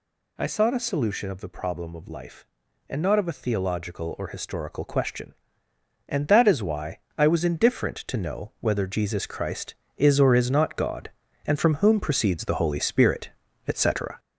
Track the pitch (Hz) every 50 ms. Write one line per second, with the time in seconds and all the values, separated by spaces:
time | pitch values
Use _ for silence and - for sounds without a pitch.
0 | _ _ _ _ _ _ _ - 143 151 - - 214 233 269 240 - - - 156
1 | 123 107 98 - - 98 98 95 - 90 - - - 90 87 80 85 82 85 82
2 | 85 - 80 71 64 - - - _ _ _ _ _ _ _ _ _ _ - 147
3 | 165 190 208 214 190 175 151 - - 127 120 98 92 92 90 87 85 87 85 -
4 | 85 82 - - 98 - - 92 - - - 87 78 76 - - 87 - - -
5 | - - - - - - _ _ _ _ _ _ _ _ _ _ _ _ _ _
6 | _ - - 143 147 147 196 226 247 220 165 117 107 85 76 73 78 80 - _
7 | _ _ _ - 151 151 170 160 165 175 175 156 220 247 - - - 87 - -
8 | - - - 113 90 80 60 58 80 - _ _ - 107 107 101 98 95 - 107
9 | 107 98 110 98 - - - - 85 78 101 - - - - _ _ _ _ -
10 | 143 147 139 139 139 135 123 123 123 123 131 147 156 - - - 87 58 52 60
11 | - - _ _ _ _ _ _ _ - 151 - - 160 151 151 - 214 220 208
12 | - - 135 - - 98 90 - - - - - 85 78 71 73 - - - -
13 | 127 98 71 - - - _ _ _ _ _ _ _ - - - - - - -
14 | 50 - - - _ _ _